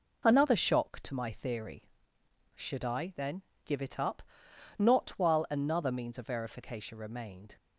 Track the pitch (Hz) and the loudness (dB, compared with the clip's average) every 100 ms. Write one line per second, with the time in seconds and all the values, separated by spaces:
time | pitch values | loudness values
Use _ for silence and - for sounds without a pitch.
0 | _ _ 233 254 294 214 - 139 - - | _ _ 6 6 6 4 4 2 2 -8
1 | - 135 120 - 131 117 110 71 _ _ | -6 -4 -4 -4 -4 -4 -6 -12 _ _
2 | _ _ _ _ _ - - 131 123 123 | _ _ _ _ _ -10 -6 -4 -2 -2
3 | 180 185 139 180 _ _ - 139 135 - | -4 -4 -4 -6 _ _ -4 -4 -2 -2
4 | 156 - - - - - - - 208 254 | -4 -4 -18 -20 -20 -20 -18 2 4 4
5 | - - 175 160 156 147 143 165 143 127 | 2 0 2 2 0 -2 0 0 0 -2
6 | 120 120 117 120 113 - - 117 - 110 | -4 -8 -4 -4 -4 -10 -10 -8 -8 -10
7 | 107 120 113 92 107 - _ | -8 -8 -8 -12 -16 -20 _